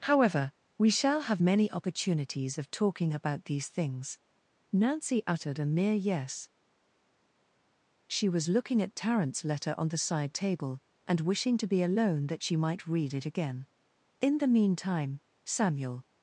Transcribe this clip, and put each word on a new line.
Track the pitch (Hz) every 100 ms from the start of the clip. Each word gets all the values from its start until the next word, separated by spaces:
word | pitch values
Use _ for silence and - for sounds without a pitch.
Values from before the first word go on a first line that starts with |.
However, | - 285 226 156 139 _ _ -
we | 220
shall | - 277 302
have | 269 196
many | 180 202 214
opportunities | 180 185 - 196 160 135 139 131 135
of | 139
talking | - 208 - 165
about | 151 151 143
these | - 143 -
things.' | - 147 127 131 - _ _ _ _ _
Nancy | 190 233 311 - 240 -
uttered | 170 151 143
a |
mere | 147 160 202
'Yes.' | 214 196 170 131 - - _ _ _ _ _ _ _ _ _ _ _ _ _ _ _ _
She | - 202
was | 170 156
looking | 208 - 240
at | 190
Tarrant's | - 208 233 143 -
letter | 151 147 156 151
on | 160
the | 160
side | - 160 143
table, | - 196 175 135 131 _ _ -
and | 175
wishing | 160 196 254 233
to | 196
be | 190
alone | 175 202 220 151 143
that | 160
she | - 165
might | 160 175 160
read | 165 143
it | 139 151
again. | 180 147 127 135 _ _ _ _ _
'In | 277 294
the | 277
meantime,' | 233 208 180 190 170 139 139 _ _
Samuel | - - 202 139 131 123 - _